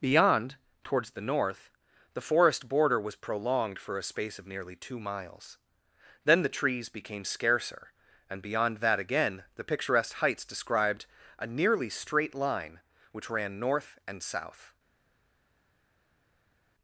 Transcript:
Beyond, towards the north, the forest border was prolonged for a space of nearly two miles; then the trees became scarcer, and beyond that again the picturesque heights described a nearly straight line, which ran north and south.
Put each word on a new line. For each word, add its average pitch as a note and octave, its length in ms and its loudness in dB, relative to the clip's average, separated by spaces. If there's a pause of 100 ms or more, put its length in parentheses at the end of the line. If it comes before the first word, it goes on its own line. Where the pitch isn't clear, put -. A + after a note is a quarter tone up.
Beyond, C3+ 540 4 (280)
towards B2 280 0
the - 100 -10
north, A2 480 -2 (460)
the B2+ 100 -6
forest D#3 420 4
border C3 320 4
was G#2 160 -4
prolonged A2 640 -2
for G2 220 -6
a F#2 40 -6
space G#2+ 360 -6
of F#2 80 -16
nearly F#2+ 280 -8
two B2 240 -10
miles; G2+ 600 -10 (680)
then E3+ 160 6
the C#3+ 160 -2
trees B2+ 320 0
became G#2 340 -10
scarcer, - 680 0 (340)
and G2 140 -8
beyond A2 380 0
that A2 200 4
again G2 440 0 (140)
the A2 120 -8
picturesque C3 460 2
heights C3+ 280 0
described G#2+ 640 0 (320)
a - 80 -8
nearly D3 420 0
straight D3+ 460 -2
line, G#2 460 -2 (320)
which - 180 -10
ran G2+ 300 -2
north C3+ 480 -2
and G2 160 -10
south. - 500 -10 (2000)